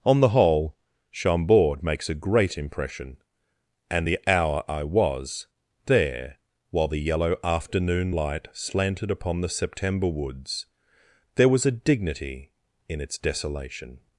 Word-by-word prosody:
On 135 +1 +6
the 130 -2 +7
whole, 80 -6 +4 0.4
Chambord 85 -4 +4
makes - - -3
a 80 - -2
great 95 +4 +2
impression; 70 -3 -8 0.7
and 85 -1 0
the 85 +3 +1
hour 85 -6 +3
I 75 -1 -4
was, 75 -6 -1 0.4
there, 65 +3 +1 0.3
while 80 -1 0
the 75 0 -3
yellow 80 +2 0
afternoon 90 +1 -1
light 75 -2 -3
slanted 95 +2 -2
upon 85 -3 -3
the 90 - -2
September 95 +1 -2
woods, 65 -4 -6 0.7
there 125 +1 +8
was 130 0 +3
a 140 - +5
dignity 80 - -2 0.4
in 80 -3 -6
its 70 - -6
desolation. 65 -3 -6
85 Hz, 130 wpm, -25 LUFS, 75-95 Hz, 0.7 s, there